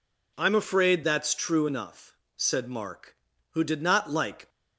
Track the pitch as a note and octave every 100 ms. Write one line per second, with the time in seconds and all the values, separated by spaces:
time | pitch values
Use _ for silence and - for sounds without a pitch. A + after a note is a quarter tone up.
0 | _ _ _ - F3 G#3+ - F#3+ F#3 F3+
1 | D3+ D3+ - - - D#3+ D3+ C3 F#2 -
2 | - _ _ - - C#3 A#2+ B2 G2+ F2
3 | - _ _ _ _ D#3+ D3 D3+ E3+ G3+
4 | D#3 D3+ A#2 - - _ _